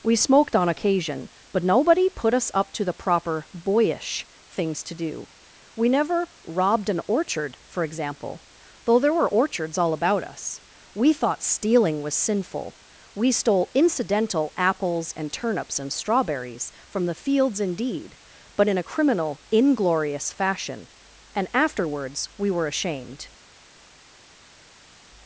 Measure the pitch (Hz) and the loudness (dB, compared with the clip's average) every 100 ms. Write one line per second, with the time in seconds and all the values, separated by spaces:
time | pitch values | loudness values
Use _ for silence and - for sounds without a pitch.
0 | 220 226 - 269 294 202 175 170 208 196 | 2 2 6 4 6 2 2 0 0 0
1 | 160 135 156 - - 185 180 208 302 339 | -2 -8 -10 -18 -4 -2 2 4 4 4
2 | 370 - 220 247 - 196 196 - 185 - | 2 2 0 0 0 -2 -4 -4 -4 -4
3 | - 175 170 160 - 175 190 208 202 143 | 0 0 0 -6 -6 -8 0 2 2 0
4 | - - - - - - 160 156 - 165 | -6 -10 -10 -20 -10 -6 -4 -4 -10 -6
5 | 165 120 - - - - - - 240 262 | -6 -6 -12 -20 -20 -20 -16 0 2 2
6 | 302 349 349 - - 170 185 220 202 170 | 2 -2 -2 -10 -6 0 2 2 0 -4
7 | - 240 - - 147 - - - 156 156 | 0 -2 -2 -4 -6 -10 -10 -6 -4 -4
8 | 147 147 - - - - - - - 240 | -6 -6 -10 -10 -16 -20 -20 -6 2 4
9 | 285 330 240 208 294 - 160 160 170 156 | 4 2 2 2 0 -2 -4 0 0 2
10 | 156 202 - - - - - - - 202 | 0 0 -4 -12 -12 -14 -18 -20 -14 2
11 | 269 302 214 156 - - 214 240 190 151 | 2 4 0 0 -4 -2 4 4 4 0
12 | 147 - - 202 185 147 - - - - | -4 -4 -2 -2 -4 -8 -8 -14 -20 -20
13 | - 196 247 233 - 196 175 262 339 - | -14 -2 0 2 2 2 2 2 2 2
14 | 180 208 220 165 156 - 185 190 180 170 | -2 0 0 -2 -4 0 0 2 -2 -2
15 | 165 - 151 - 233 185 - - 139 - | -4 -6 -8 -4 -4 -4 -4 -6 -6 -6
16 | - 240 185 139 123 120 - - - 202 | 0 0 0 -4 -6 -10 -12 -14 -8 -4
17 | 175 165 - 277 269 196 196 175 247 165 | -2 -2 0 2 2 0 -4 -2 -4 -6
18 | 95 - - - - - 202 190 - - | -10 -18 -20 -20 -8 2 2 2 -2 0
19 | 302 202 156 147 - 220 277 240 185 165 | 2 2 -2 -6 0 4 4 4 2 2
20 | 151 143 - - 190 190 - 117 85 - | 0 -4 -8 -2 -2 -2 -6 -10 -14 -20
21 | - - - 208 185 254 311 - 165 147 | -20 -20 -8 -4 -2 0 0 0 -4 -4
22 | 131 143 - - 202 175 156 - 185 143 | -6 -8 -10 -4 -2 0 -2 -2 -4 -6
23 | 123 139 - - - - - - - - | -10 -14 -16 -20 -20 -20 -20 -20 -20 -20
24 | - - - - - - - - - - | -20 -20 -20 -20 -20 -20 -20 -20 -20 -20
25 | - - | -20 -20